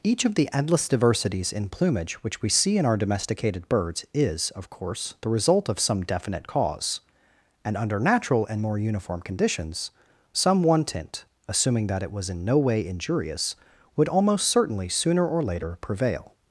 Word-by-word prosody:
Each 240 +4 +2
of 240 - +2
the 155 -8 +2
endless 150 +4 +2
diversities 105 -7 +2
in 105 -1 -5
plumage 95 - -1
which 110 - -6
we 110 - -1
see 200 - +5
in 180 - +2
our 110 -1 +3
domesticated 100 -2 -2
birds 85 0 0
is, 130 - +1
of - - -14
course, - - -6
the - - -4
result 170 - +3
of - - -2
some 105 -5 +2
definite 90 - -5
cause; - - -1 0.6
and 105 - -2
under 105 -1 -2
natural 130 - +3
and 105 -1 -5
more 105 -1 -2
uniform 100 -5 -4
conditions, 90 -3 -2 0.4
some 185 0 +4
one 160 -1 +5
tint, 90 - -8 0.2
assuming 115 -5 +2
that 95 -1 -3
it 100 - -7
was 100 -2 -5
in 90 -1 -7
no 135 +6 +4
way 115 -8 +1
injurious, 90 -2 -3 0.4
would 155 +2 +4
almost 195 +3 +4
certainly 110 - +2
sooner 170 - +2
or 165 0 0
later 85 - -5
prevail. 105 - -3
110 Hz, 175 wpm, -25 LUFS, 95-160 Hz, 0.6 s, see